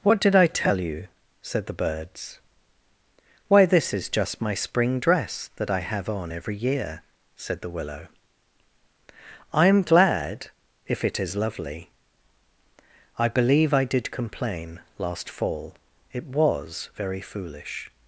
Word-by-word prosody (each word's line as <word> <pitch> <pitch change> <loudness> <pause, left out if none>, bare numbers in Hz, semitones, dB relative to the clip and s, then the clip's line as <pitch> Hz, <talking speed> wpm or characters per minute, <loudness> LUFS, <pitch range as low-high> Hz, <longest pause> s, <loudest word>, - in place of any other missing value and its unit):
"What 210 +1 +6
did 200 -1 +4
I 185 -2 +9
tell 100 - +1
you?" 80 -4 -6 0.3
said - - -4
the - - -8
birds. 80 +3 -5 1.1
"Why, 200 -1 +9
this 170 -4 +3
is - - -3
just - - -1
my 105 -2 -1
spring 125 +6 0
dress 165 - +1
that - - -4
I 95 -2 0
have 100 +2 -4
on 90 -6 -5
every 85 +5 -6
year," 120 - -3 0.3
said - - -6
the - - -7
Willow. 75 -2 -8 1.4
"I 155 +4 +6
am 200 +1 +7
glad 175 +1 +3 0.4
if - - -3
it - - 0
is 95 -1 -3
lovely. 85 -7 -5 1.3
I 120 - +3
believe 135 +6 +3
I 135 -1 +5
did 130 -2 -1
complain 100 -9 -6 0.2
last 90 -1 -5
fall; - - -5 0.4
it 125 - -5
was 130 - -1
very 95 -2 -5
foolish." 85 -8 -9
110 Hz, 140 wpm, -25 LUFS, 85-140 Hz, 1.4 s, I